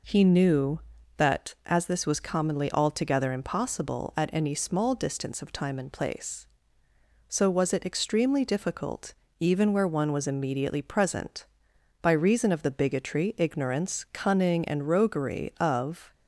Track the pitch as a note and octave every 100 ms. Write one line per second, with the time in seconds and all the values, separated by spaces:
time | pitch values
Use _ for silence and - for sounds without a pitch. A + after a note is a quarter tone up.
0 | - G3+ F#3+ F3+ F#3 D3 C3+ D#3 - -
1 | - - D3 - - - - F3 E3+ F3
2 | - D3 - E3 D#3 C#3+ C#3+ - D3+ -
3 | D#3 C3+ C3 B2+ B2+ F#3 B3 - C#3 B2
4 | - - D#3 D#3+ D3+ D3 - F3+ A#3+ B3+
5 | - - - - C#3+ - C#3+ C3+ C3 -
6 | D3 - - - - _ _ _ _ _
7 | _ _ _ - G3 F3+ F#3 F#3 F#3 -
8 | - G#3+ C4 C#4 B3+ G3+ - - D3 -
9 | - _ _ _ E3 F#3 G#3 G3+ F#3+ D#3
10 | D3+ D3 C#3 C#3 C3+ C3+ C#3 D3 - -
11 | F#3+ - - - - _ _ _ _ _
12 | E3+ D#3 F3+ A#3 G#3+ E3 C#3+ C#3 C#3 C3+
13 | - D3 F#3 - D#3+ D#3 C3 C3 F#3 -
14 | - - - G3 F3+ E3+ - D3 C#3+ F3
15 | A3 D3 C3 - - _ E3+ B2 C3+ F3
16 | - _